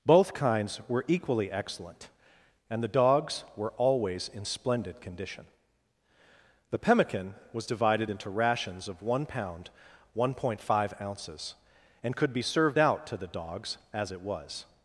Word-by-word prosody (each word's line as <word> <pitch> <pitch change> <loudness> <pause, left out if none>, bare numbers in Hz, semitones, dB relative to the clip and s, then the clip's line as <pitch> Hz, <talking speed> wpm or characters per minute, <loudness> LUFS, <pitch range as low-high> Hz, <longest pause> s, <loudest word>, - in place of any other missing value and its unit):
Both 185 +4 +9
kinds 110 -7 +1
were 125 +1 0
equally 130 - +1
excellent, - - -7 0.6
and 115 +1 -3
the 115 - -3
dogs 135 +4 +5
were 105 +2 -3
always 115 -8 +2
in 100 -1 -12
splendid 110 -3 -2
condition. 95 +1 -10 1.2
The - - -1
pemmican 95 +1 +3 0.2
was 115 -1 -5
divided 110 -2 +2
into 105 0 -6
rations 110 -3 0
of 100 -2 -10
one 120 +7 0
pound 90 - -7 0.4
one 125 +2 +1
point 125 -5 -2
five 105 -2 +2
ounces, 100 -6 -8 0.5
and 120 +2 -2
could 145 -2 +1
be 125 - 0
served 155 +4 +3
out 155 -2 +5
to 115 - -6
the 95 -1 -9
dogs 85 -1 -7 0.2
as 105 -3 -3
it 95 -1 -10
was. 100 +1 -7
110 Hz, 150 wpm, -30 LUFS, 100-125 Hz, 1.2 s, Both